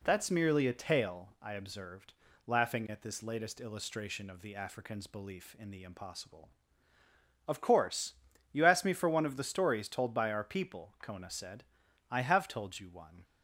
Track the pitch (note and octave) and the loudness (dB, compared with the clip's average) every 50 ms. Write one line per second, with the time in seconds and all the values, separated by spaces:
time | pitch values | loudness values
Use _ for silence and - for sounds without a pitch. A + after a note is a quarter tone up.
0 | - - F#3+ G#3 - - F#3 E3+ E3 D#3+ D3+ D3 C3+ B2 A#2+ - - - D#3+ C#3 | 4 4 2 4 2 2 2 4 4 6 4 4 4 2 0 -2 2 4 4 4
1 | A2 F#2 F2+ F2 F2+ G2 - _ - G#2+ G#2 G2+ G2 F#2+ - G#2 F#2+ F2+ F2+ G2 | 4 2 -2 -8 -14 -16 -20 _ -10 -8 -8 -8 -8 -10 -10 -10 -10 -10 -12 -14
2 | - - _ _ _ - - _ _ - A#2+ A#2+ A#2 A2+ - A#2 A2 G#2+ G#2+ - | -18 -20 _ _ _ -20 -20 _ _ 4 6 6 6 6 2 -2 -2 -4 -8 -8
3 | - A2 G2+ - A2 A2+ A2+ A2+ A2 G#2+ - - B2 A2+ G#2+ - - - - A2+ | -8 -8 -8 -6 -6 -4 -4 -4 -4 -6 -8 -10 -10 -8 -8 -8 -8 -6 -6 -6
4 | G#2 G2+ - - G2+ F#2+ F#2 F2+ G2 G#2 G2+ G2+ G2 F#2 - - F#2+ - A2 G2+ | -6 -6 -6 -8 -8 -10 -12 -12 -12 -10 -8 -8 -8 -8 -8 -12 -10 -8 -8 -8
5 | F#2+ - - G#2 G2 G2 F#2+ F2+ - - - - A2 G2+ G2 F#2 F#2 F#2 F2 - | -8 -8 -10 -10 -8 -8 -10 -12 -14 -18 -16 -14 -12 -12 -12 -12 -12 -14 -12 -12
6 | G2+ F#2 F2 - - - - E2 D2+ - _ _ _ _ _ _ _ _ _ _ | -12 -12 -12 -12 -14 -14 -18 -20 -20 -20 _ _ _ _ _ _ _ _ _ _
7 | _ _ _ _ _ _ _ _ _ - D3+ - - - A#3+ F#3 G#2 F2+ - - | _ _ _ _ _ _ _ _ _ -4 -4 -2 6 6 6 6 6 2 -2 -6
8 | - - - - _ _ _ - _ _ - C#3 D#3+ F3 F3+ - - F#3+ E3+ - | -6 -6 -10 -16 _ _ _ -20 _ _ 0 6 8 8 8 8 2 0 0 2
9 | - E3+ D#3+ D#3+ D#3 D3 C3+ C3 C3 - - - F#3+ D#3+ A#2+ G#2+ G2+ - - - | 2 2 4 4 2 2 -2 -4 -6 -4 0 2 2 4 2 2 -2 -4 0 0
10 | B2+ A#2 A2 A2+ A2 A2 G#2+ G#2 G#2 - - F#3+ F#3 - - F2+ E2 - - _ | 0 0 2 0 0 2 0 -2 -4 -2 -2 -4 -4 -4 -8 -14 -14 -14 -18 _
11 | - - G#2 F#2 F2+ F2+ - - G2 F2+ G2 A#2 - _ _ _ _ _ _ _ | -12 -10 -10 -10 -8 -8 -10 -10 -8 -10 -12 -14 -16 _ _ _ _ _ _ _
12 | _ _ B2 B2 B2+ C3 F3 G3 - - - A#2 G#2 F#2 - - G2+ F2+ F2 F2 | _ _ 0 0 4 4 4 4 4 0 -6 -6 -6 -6 -8 -12 -14 -14 -14 -16
13 | E2 D#2+ E2+ F2 F2+ _ _ _ | -16 -16 -20 -20 -20 _ _ _